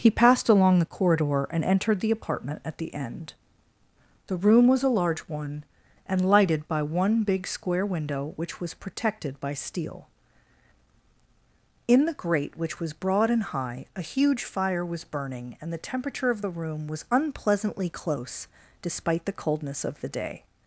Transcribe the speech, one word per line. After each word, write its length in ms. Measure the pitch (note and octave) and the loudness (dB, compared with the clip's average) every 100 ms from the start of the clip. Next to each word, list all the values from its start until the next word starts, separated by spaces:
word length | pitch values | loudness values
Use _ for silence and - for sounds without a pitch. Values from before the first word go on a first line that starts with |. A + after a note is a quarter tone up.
He 80 | A#3 | 4
passed 400 | - A#3+ B3+ - | 6 4 6 4
along 300 | G3+ F#3 F3+ | 6 6 4
the 80 | E3 | 2
corridor 600 | - F#3 D#3+ D3 C#3 C#3 | 0 2 2 2 0 0
and 120 | D#3+ | -2
entered 360 | - F#3+ - G3+ | 2 2 2 0
the 100 | G#3+ | 0
apartment 520 | A3 - C3+ D3 D3 | -2 -4 -6 -4 -6
at 140 | - - | -8 -8
the 120 | E3 | -8
end. 440 | - B2 B2 D#3 - _ _ _ _ _ _ _ _ | -6 -8 -8 -14 -18 _ _ _ _ _ _ _ _
The 100 | - | -8
room 320 | F3+ G3+ A#3 B3 | 2 6 8 6
was 140 | C4 | 4
a 140 | C4+ | 2
large 240 | A3+ F3 D#3+ | 2 2 0
one 440 | - D3+ D3 D3 - _ _ _ - | -4 -6 -6 -8 -12 _ _ _ -2
and 180 | F#3 F#3 | 0 4
lighted 400 | G3+ F3 D#3+ - | 6 6 2 0
by 140 | D#3 | -2
one 400 | D3+ E3 G3 A3+ | 0 0 2 2
big 240 | G3+ F#3+ | 2 0
square 400 | F3+ - F#3 F3 | -4 -6 -2 0
window 480 | G3+ F3 D3 C#3 C#3+ | 0 -2 -2 -4 -4
which 240 | - E3+ - | -6 -8 -6
was 140 | E3+ | -8
protected 680 | - G3 - A3 G#3 C#3+ C#3 | -8 -12 -2 -4 -2 -8 -6
by 140 | C#3 | -6
steel. 540 | C#3+ - F3+ D3+ - - _ _ _ _ _ _ _ _ _ _ _ _ _ _ _ _ _ - | -6 -6 -6 -6 -10 -18 _ _ _ _ _ _ _ _ _ _ _ _ _ _ _ _ _ 4
In 200 | B3+ D#4 | 4 4
the 80 | |
grate 420 | D4+ F3 D#3+ C#3+ - | -2 0 0 -2 -6
which 220 | E3 - | -6 -4
was 140 | E3 | -6
broad 360 | - F#3+ G3 A3 | -4 0 2 2
and 140 | A#3 | 0
high 420 | G3 C#3 B2+ B2 - | 0 -4 -4 -8 -10
a 60 | G3 | -10
huge 420 | - - C#4+ C4+ | -6 2 2 2
fire 400 | - F#3+ F#3+ F3 | -4 -2 0 0
was 200 | F3 E3+ | -2 -6
burning 520 | - C#3+ C#3 B2+ B2 - | -6 -6 -6 -6 -10 -10
and 100 | E3 | -8
the 160 | E3 - | -8 -6
temperature 440 | B3+ C4+ - B3+ | -6 -6 -2 -2
of 100 | G#3+ | 0
the 100 | G3+ | -4
room 380 | E3+ D#3+ D#3 D3+ | -4 -6 -4 -6
was 160 | D#3 - | -8 0
unpleasantly 800 | B3+ D#4 - - G3+ G#3 - F3+ | 0 0 -2 0 0 0 -2 -6
close 580 | - - C#3 B2+ - - _ - _ | -4 -4 -4 -4 -12 -16 _ -20 _
despite 420 | F3 - - E3 - | -8 -4 -2 -2 -2
the 140 | - | -4
coldness 440 | - D3+ C#3+ C#3 | -2 -2 -4 -6
of 160 | - D3 | -6 -6
the 80 | C#3 | -8
day. 340 | B2+ F2+ - _ _ | -6 -6 -8 _ _